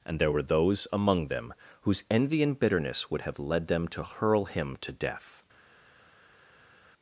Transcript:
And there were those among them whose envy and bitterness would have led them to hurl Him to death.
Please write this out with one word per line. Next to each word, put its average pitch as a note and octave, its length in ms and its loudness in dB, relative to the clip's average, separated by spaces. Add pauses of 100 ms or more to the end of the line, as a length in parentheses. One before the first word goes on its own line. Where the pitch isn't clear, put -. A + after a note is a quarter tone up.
And D#2+ 140 -4
there D#2 120 4
were D2 140 0
those E2 500 2
among G2 340 2
them F2+ 260 -6 (280)
whose - 280 0
envy C#3 320 2
and D3 160 0
bitterness E2 540 0
would D2+ 120 -4
have D2 160 -8
led D#2+ 280 -2
them E2+ 220 0
to - 140 -8
hurl G#2+ 420 0
Him C#2+ 360 -6
to - 120 -8
death. - 500 -8 (1600)